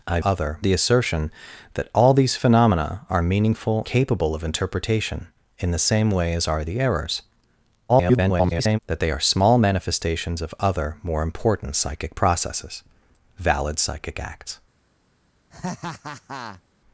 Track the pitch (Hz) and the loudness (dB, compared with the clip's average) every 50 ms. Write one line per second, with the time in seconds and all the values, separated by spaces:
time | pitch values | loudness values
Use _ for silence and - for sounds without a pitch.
0 | _ - 92 85 80 98 98 - 80 76 78 - - 98 92 87 - - 120 127 | _ -2 -4 0 0 0 0 0 -2 -6 -6 -2 0 0 0 0 2 2 2 2
1 | 120 - - 80 78 78 - - - - - - - - - - - - - 107 | 2 0 -2 -2 -4 -4 -8 -14 -20 -20 -20 -20 -20 -10 -8 -8 -6 -2 2 4
2 | 120 131 135 139 135 127 - - - 123 117 117 120 110 95 82 76 76 85 95 | 6 6 6 6 4 2 0 2 4 4 6 6 6 6 4 2 0 -4 -6 -10
3 | - - 92 87 85 85 92 104 107 110 110 - - 117 110 110 107 - - 123 | -6 -2 0 0 2 2 2 2 2 2 0 0 -2 -2 -2 -2 -4 0 0 0
4 | 135 - 110 92 80 78 80 78 82 80 78 - 95 92 - 92 - - 110 110 | 2 2 0 0 0 -2 -2 -2 -4 -6 -4 -4 -4 -4 -4 -6 -2 0 -2 -2
5 | - - - 76 - - _ _ _ _ _ _ - 90 85 85 - - 113 107 | -2 -4 -8 -10 -10 -14 _ _ _ _ _ _ -2 -2 -2 0 0 2 2 2
6 | 110 110 101 90 85 85 85 85 85 82 78 78 78 82 92 120 135 131 101 76 | 4 2 2 2 0 0 0 -2 -2 -2 -2 -2 -4 -4 -4 -2 0 0 0 -2
7 | - - - - _ _ _ _ _ _ _ _ _ _ _ _ _ - 120 131 | -4 -6 -8 -10 _ _ _ _ _ _ _ _ _ _ _ _ _ 2 4 4
8 | - - 123 120 92 95 92 87 90 90 87 82 - 110 107 107 _ - 82 - | 6 4 4 4 4 2 4 2 2 2 0 0 0 0 0 0 _ -4 -4 -2
9 | 87 80 73 69 - - - 95 95 110 123 123 110 98 95 92 - - 82 - | 0 0 0 0 -2 -2 2 4 4 6 6 6 4 4 2 0 -2 -4 -6 -2
10 | - 85 82 - - 90 85 82 85 80 - - - 98 90 78 73 76 78 - | -2 -2 -2 -2 -4 -6 -6 -6 -6 -8 -6 -2 -2 0 0 0 -4 -4 -6 -8
11 | - 87 80 78 78 80 - - - 113 101 - - 73 69 - - - 76 - | -6 -4 -2 -2 -2 -4 -6 -2 0 0 0 0 -4 -6 -4 -4 -4 -4 -6 -8
12 | - - - - 107 92 85 - - - - - - - - - _ _ _ _ | -10 -10 -2 0 2 2 2 0 -2 -6 -8 -10 -12 -12 -16 -16 _ _ _ _
13 | _ _ _ _ _ _ _ - 87 87 73 69 69 76 76 - - - 69 - | _ _ _ _ _ _ _ -4 -2 0 0 0 -2 -4 -4 -4 -6 -6 -6 -10
14 | - 82 - - - - - - - - - - _ _ _ _ _ _ _ _ | -12 -12 -10 -10 -12 -12 -14 -16 -16 -18 -18 -18 _ _ _ _ _ _ _ _
15 | _ _ _ _ _ _ _ _ _ _ - - - 180 175 - - 170 156 - | _ _ _ _ _ _ _ _ _ _ -16 -10 -8 -8 -8 -8 -10 -12 -12 -12
16 | _ 147 147 131 _ - 139 135 120 110 98 90 _ _ _ _ _ _ | _ -14 -16 -14 _ -14 -12 -12 -12 -14 -14 -18 _ _ _ _ _ _